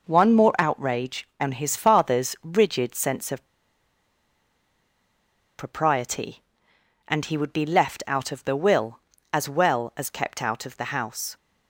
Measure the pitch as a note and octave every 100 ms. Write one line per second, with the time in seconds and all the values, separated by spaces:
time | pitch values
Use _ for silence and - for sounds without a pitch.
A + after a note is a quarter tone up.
0 | - E3 G#3 A3+ A3 - D#3 - C#3 A#2+
1 | B2+ - - _ C#3 C3 D3 - A3 G#3
2 | D#3 B2 B2+ - D#3+ F#3 G3+ - B2 -
3 | C#3+ C3 - C#3 _ _ _ _ _ _
4 | _ _ _ _ _ _ _ _ _ _
5 | _ _ _ _ _ - C3+ - D#3 C3+
6 | A#2+ - G#2+ - _ _ _ _ _ _
7 | - D#3 - D#3 C#3+ D#3 D3+ F3+ C#3+ -
8 | - C#3 - C3+ - C#3 F#3+ D#3+ A2 A#2
9 | _ _ _ D#3 D3 C#3+ F3 B2 A#2 -
10 | C#3 - - - A#2+ A2+ B2+ - B2 C#3
11 | A2+ - - - _ _